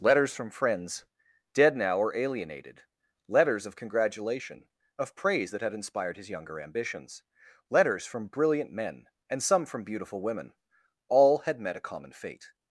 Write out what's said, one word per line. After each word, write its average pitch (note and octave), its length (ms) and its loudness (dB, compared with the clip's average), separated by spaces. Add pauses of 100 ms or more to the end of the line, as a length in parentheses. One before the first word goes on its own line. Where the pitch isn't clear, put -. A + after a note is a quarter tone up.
Letters C3+ 300 6
from A2+ 160 -10
friends, F#2+ 560 -2 (480)
dead C#3+ 240 6
now F#2+ 220 0
or G#2+ 180 0
alienated; E2 680 -6 (420)
letters A2 400 4
of G2 80 -14
congratulation, A2 920 -4 (320)
of C3+ 160 -6
praise D3 380 0
that G2+ 100 -6
had A2 140 -4
inspired G2+ 420 -6
his G2 100 -18
younger D#2+ 320 -10
ambitions; D#2 640 -8 (480)
letters B2+ 380 2
from A2 180 -8
brilliant D3 460 0
men E2+ 340 -8 (240)
and C3 140 -4
some F#3 200 2
from B2+ 200 -8
beautiful G2 400 -8
women, F#2+ 320 -6 (520)
all C#3 380 6
had C3+ 160 -4
met F2+ 160 -4
a - 40 -12
common C#2+ 320 -12
fate. - 380 -14 (180)